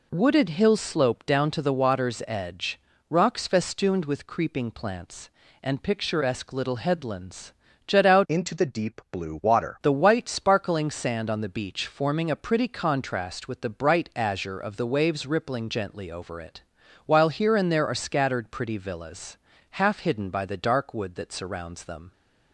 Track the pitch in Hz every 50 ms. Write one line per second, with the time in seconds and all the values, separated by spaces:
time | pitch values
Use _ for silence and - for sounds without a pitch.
0 | _ _ - 165 220 277 302 311 233 160 147 170 220 220 220 208 - - - 165
1 | 139 120 110 _ - - 143 139 147 156 - 165 135 143 135 127 131 127 135 127
2 | 127 123 110 - - - 113 101 92 87 90 87 - - - _ _ _ _ _
3 | _ _ 147 170 196 247 _ - - - - 180 170 - - - 196 196 190 190
4 | 170 143 143 139 - - - - 165 151 - 143 120 113 - - - 104 92 90
5 | 82 _ - - - - _ _ _ _ _ _ - 131 139 131 - 196 202 202
6 | - - - 160 139 127 127 - - - 127 131 127 131 127 120 - 170 180 165
7 | 135 117 101 90 92 92 - - - - _ _ _ _ _ _ _ - 208 196
8 | 196 196 185 190 196 - 151 175 175 - 165 - 190 135 - 113 107 110 - -
9 | - _ - 92 82 78 78 78 - 107 113 110 82 - - - - 151 139 139
10 | 160 202 226 240 - - - - _ 196 190 185 - - 170 156 151 151 - -
11 | - 131 117 113 113 107 110 107 107 101 - 110 104 92 - - - - - -
12 | 143 143 147 160 165 165 139 - - - 226 226 254 - - - - 165 143 135
13 | 120 - - 95 90 90 - - - - 123 _ - 117 107 _ 139 147 165 175
14 | 156 - _ 123 113 104 98 92 - 98 95 92 - 107 104 107 120 120 127 143
15 | 156 170 160 147 - 131 156 160 _ - 131 117 113 110 - 120 104 90 - 101
16 | 98 85 82 87 87 - 85 85 80 82 _ - _ _ _ _ _ _ - -
17 | _ - 156 156 160 160 143 - 214 214 226 208 190 175 165 156 147 113 123 -
18 | - - - 143 135 135 127 123 110 _ - - 127 107 110 101 95 98 90 82
19 | 85 80 - - - - - _ _ _ _ _ _ _ - - 190 208 208 -
20 | - 180 131 104 101 95 87 98 98 95 101 90 - 117 123 139 - - - 113
21 | 98 92 87 - 87 _ - - 95 90 101 90 87 85 87 - - - 85 78
22 | 82 92 _ _ _ _ _ _ _ _